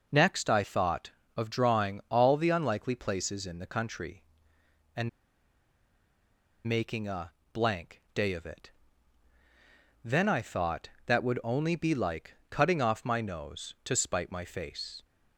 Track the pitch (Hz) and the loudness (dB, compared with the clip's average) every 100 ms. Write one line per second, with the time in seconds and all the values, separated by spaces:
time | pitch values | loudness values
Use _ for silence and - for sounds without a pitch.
0 | _ 143 185 - - 107 98 107 90 78 | _ 4 4 2 2 2 2 0 0 0
1 | - _ _ - 110 117 123 110 101 101 | -6 _ _ -6 -4 2 4 4 0 -4
2 | _ 120 127 147 170 170 139 104 - 123 | _ 6 6 6 2 2 0 -2 -2 -4
3 | - 98 - 101 92 85 92 113 113 - | -2 -2 -2 -6 -8 -10 -6 -4 -4 -6
4 | 82 - _ _ _ _ _ _ _ - | -10 -10 _ _ _ _ _ _ _ -6
5 | 117 _ _ _ _ _ _ _ _ _ | -6 _ _ _ _ _ _ _ _ _
6 | _ _ _ _ _ _ 117 117 113 113 | _ _ _ _ _ _ -2 -2 -2 -6
7 | 104 92 82 _ _ 110 113 92 - - | -6 -6 -8 _ _ 0 0 0 -8 -20
8 | _ - 104 87 80 - - _ _ _ | _ 0 0 0 -8 -14 -18 _ _ _
9 | _ _ _ _ _ _ - - _ _ | _ _ _ _ _ _ -20 -20 _ _
10 | 117 143 208 147 - 98 85 78 - - | -2 0 2 0 -2 -2 0 -2 -8 -14
11 | - 120 123 120 117 131 160 170 160 139 | 0 2 2 -2 -2 -2 0 0 0 0
12 | 90 82 - - _ - 151 170 117 110 | 0 -2 -10 -20 _ 0 2 4 2 0
13 | 127 117 107 85 73 - - - - 131 | -2 -2 -2 -6 -10 -12 -16 -14 -2 -2
14 | - 92 85 90 87 95 76 - - - | 2 0 -2 -8 -8 -8 -8 -10 -12 -14
15 | _ _ _ | _ _ _